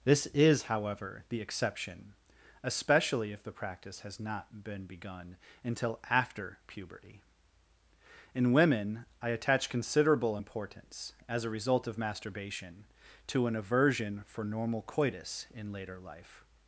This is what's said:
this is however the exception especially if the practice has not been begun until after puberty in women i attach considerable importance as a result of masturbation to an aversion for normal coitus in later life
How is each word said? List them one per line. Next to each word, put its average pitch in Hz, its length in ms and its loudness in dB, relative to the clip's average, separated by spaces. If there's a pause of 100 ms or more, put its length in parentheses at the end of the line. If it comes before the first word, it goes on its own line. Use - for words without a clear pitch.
this 143 240 6
is 147 360 6
however 104 640 -4
the 117 120 -2
exception 101 720 -6 (500)
especially 131 680 2
if 101 120 -12
the 107 80 -10
practice 98 480 -10
has 101 200 -14
not 107 440 -8
been 101 220 -10
begun 90 500 -14 (280)
until 120 360 -2 (100)
after 110 480 0 (100)
puberty 95 540 -16 (1120)
in 123 200 4
women 120 520 4 (160)
i 120 80 -2
attach 127 400 2
considerable 123 680 2
importance - 800 -10 (140)
as 117 180 -2
a 117 40 -4
result 110 380 0
of 110 120 -6
masturbation 101 840 -8 (440)
to 123 180 2
an 113 100 0
aversion 110 680 4
for - 180 -6
normal 110 380 -2
coitus - 680 -2
in 104 200 -10
later 92 260 -10
life 85 460 -16 (220)